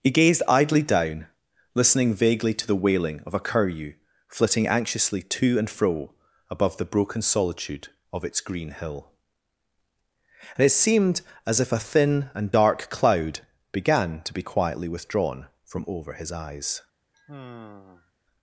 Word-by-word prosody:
He - - +3
gazed 160 +4 +5
idly 150 +4 +5
down, 80 - -1 0.5
listening 125 -1 +5
vaguely 115 0 +1
to 110 - -4
the 105 - +2
wailing 90 -6 0
of - - -13
a - - -1
curlew 85 -9 -2 0.4
flitting 110 - +2
anxiously 105 -3 0
to 120 +7 0
and 110 0 -2
fro 80 -8 -2 0.3
above - - -1
the - - -4
broken 105 +2 -2
solitude 85 -8 -1 0.2
of - - -8
its - - -2
green 85 -5 -9
hill. 75 -2 -11 1.5
And 130 - +5
it 140 - +6
seemed 195 -6 +4 0.2
as 115 +2 +2
if 130 0 -1
a 115 - +1
thin 145 +2 +1
and 105 -1 -6
dark 110 -1 +3
cloud 80 -2 +1 0.3
began 80 -1 0
to - - -7
be - - -6
quietly 85 +2 -3
withdrawn 85 -6 -4 0.2
from - - -9
over - - -9
his 80 +1 -10
eyes. 75 -4 -6
105 Hz, 145 wpm, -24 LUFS, 80-125 Hz, 1.5 s, it